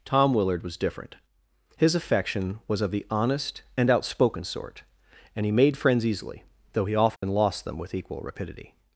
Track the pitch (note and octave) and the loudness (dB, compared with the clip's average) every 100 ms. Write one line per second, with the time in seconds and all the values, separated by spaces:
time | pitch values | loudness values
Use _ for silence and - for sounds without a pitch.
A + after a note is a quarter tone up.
0 | - C3+ C#3 A#2+ F#2+ F2 F2+ - F#2 - | 0 2 4 4 2 0 -4 -4 -4 -4
1 | - - _ _ _ _ _ _ D#3+ E3 | -16 -18 _ _ _ _ _ _ 2 2
2 | - G#2+ - G#2 F#2+ G#2+ - G#2 G2+ G2+ | 0 0 0 -2 -4 -6 -4 -2 0 -2
3 | - G#2+ A#2 C#3 - - - - B2 A#2+ | -2 0 0 0 -6 -12 -8 0 2 2
4 | - - A#2+ F2 F2 - - - - _ | 0 2 2 2 -8 -8 -10 -14 -20 _
5 | _ - - - G#2+ G#2+ C#3+ C#3+ C3+ B2 | _ -20 -12 -4 0 4 4 4 2 2
6 | A2+ G2+ A#1 - - _ _ A2 G2 G#2+ | 0 -2 -6 -14 -20 _ _ -2 0 2
7 | A2 - G2 G2 G#2 - - D2+ F2 F#2+ | 2 2 -2 2 2 0 -8 -8 -6 -8
8 | - D2+ - - F2+ - - _ _ | -6 -8 -8 -8 -10 -10 -18 _ _